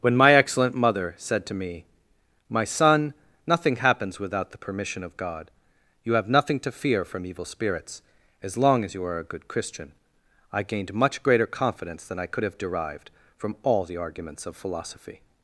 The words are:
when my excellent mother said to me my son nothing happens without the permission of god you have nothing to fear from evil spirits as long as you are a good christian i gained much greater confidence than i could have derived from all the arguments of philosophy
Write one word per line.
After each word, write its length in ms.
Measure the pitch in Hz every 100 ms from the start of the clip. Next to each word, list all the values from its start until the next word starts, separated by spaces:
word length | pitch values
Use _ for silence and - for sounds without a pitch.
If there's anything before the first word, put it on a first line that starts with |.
when 160 | 123 123
my 160 | 135
excellent 400 | 143 135 - 127
mother 400 | 127 120 98 87 -
said 280 | - 107
to 80 | -
me 320 | 98 92 85 - _ _ _ _ _ _
my 140 | 113
son 500 | 107 - 160 151 151 - _ _ -
nothing 300 | 170 151 120
happens 420 | 131 120 98 -
without 340 | 98 98 92
the 60 | -
permission 460 | - 98 98 -
of 140 | 90 -
god 340 | 90 80 80 _ _ _ _ _ 113
you 80 |
have 160 | 113 104
nothing 280 | 139 143 139
to 120 | 135
fear 320 | - 147 107
from 220 | 87 95 90
evil 180 | 90
spirits 580 | 87 - 110 87 - - _ _ _ _
as 140 | 98 113
long 300 | 139 127 101
as 80 |
you 100 | 95
are 160 | 90 85
a 100 | 82
good 200 | 80 -
christian 420 | 117 - - 73 _ _ _ _ _ _
i 80 | 101
gained 320 | 104 107 95
much 280 | 101 135 -
greater 240 | - 120 113
confidence 600 | - 127 - 85 82 -
than 120 | 90
i 100 | 87
could 160 | -
have 140 | 107 -
derived 540 | 95 87 78 73 - _ _ _
from 220 | 107 107
all 220 | 135 107
the 140 | 85 87
arguments 480 | 82 80 82 - -
of 100 | 80
philosophy 640 | 98 85 - - - 107 _ _